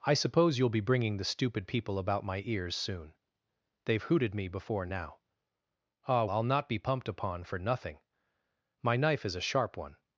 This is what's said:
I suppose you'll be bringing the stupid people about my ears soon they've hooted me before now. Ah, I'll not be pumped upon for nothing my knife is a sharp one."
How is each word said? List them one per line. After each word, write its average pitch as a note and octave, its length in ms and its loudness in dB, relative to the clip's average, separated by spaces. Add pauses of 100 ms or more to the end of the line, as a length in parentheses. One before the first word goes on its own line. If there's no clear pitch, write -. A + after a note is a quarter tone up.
I D3 100 4
suppose D3+ 440 4
you'll B2+ 120 4
be A2+ 100 2
bringing A2+ 380 2
the G2 60 -4
stupid A#2 440 -2
people G#2 320 -2
about G2 240 0
my G2 220 -4
ears F#2 300 -2
soon E2+ 380 -8 (720)
they've A2 180 2
hooted C3 320 2
me G2+ 120 -2
before F#2 380 -4
now. F2+ 320 -6 (920)
Ah, A#2+ 220 4
I'll G#2+ 140 2
not C3+ 260 0
be A2 100 0
pumped C3 280 -2
upon F2+ 360 -4
for F#2 160 -6
nothing F#2 400 -4 (840)
my A#2 140 4
knife D3 280 2
is F#2 100 -2
a F2+ 60 -6
sharp - 380 0
one." D2 180 -10 (220)